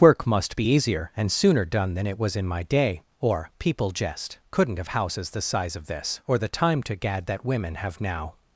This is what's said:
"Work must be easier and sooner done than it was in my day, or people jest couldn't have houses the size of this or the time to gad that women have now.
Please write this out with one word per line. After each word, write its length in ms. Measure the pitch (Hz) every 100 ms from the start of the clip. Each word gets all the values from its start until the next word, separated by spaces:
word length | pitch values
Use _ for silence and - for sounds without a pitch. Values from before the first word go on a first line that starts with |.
"Work 240 | 165 139
must 320 | - 104 -
be 80 | -
easier 480 | 113 143 127 82 80 -
and 160 | 104
sooner 340 | - 196 143 85
done 300 | 110 95 87
than 100 | 101
it 140 | 98
was 160 | 107 104
in 100 | 92
my 160 | 87
day, 400 | 87 139 131 87 _ _
or 320 | 120 87 82 _
people 320 | 175 - 104
jest 480 | 90 85 - - - _
couldn't 260 | - 160 87
have 120 | 85
houses 420 | 117 92 - 87
the 100 | 110
size 340 | - 104 87
of 120 | 82 76
this 340 | 76 - - -
or 100 | 123
the 120 | 107
time 340 | - 170 151
to 120 | -
gad 300 | 101 107 95 87
that 200 | 98 120
women 300 | 127 85 80
have 220 | 98 -
now. 360 | 101 82 78 - _